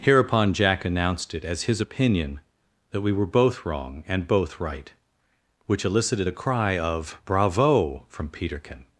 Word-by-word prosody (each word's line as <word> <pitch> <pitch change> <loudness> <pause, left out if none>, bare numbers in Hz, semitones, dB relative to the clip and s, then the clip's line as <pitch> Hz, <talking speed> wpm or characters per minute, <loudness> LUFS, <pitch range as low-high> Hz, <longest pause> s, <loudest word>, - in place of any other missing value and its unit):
Hereupon 115 -7 +5
Jack 95 -1 +3
announced 90 0 -1
it 80 - -7
as 85 +1 -3
his 115 -3 0
opinion 95 - 0 0.5
that 100 - -4
we 105 0 +1
were 100 0 0
both 125 +6 +3
wrong 70 -2 -7
and 95 -1 -2
both 90 -6 0
right; 70 -5 -8 0.7
which - - -1
elicited 100 -2 +1
a 90 - -1
cry 110 -8 0
of 80 -1 -4
"Bravo!" 95 -1 +2
from 75 - -9
Peterkin. 80 - -9
95 Hz, 155 wpm, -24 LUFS, 80-105 Hz, 0.7 s, Hereupon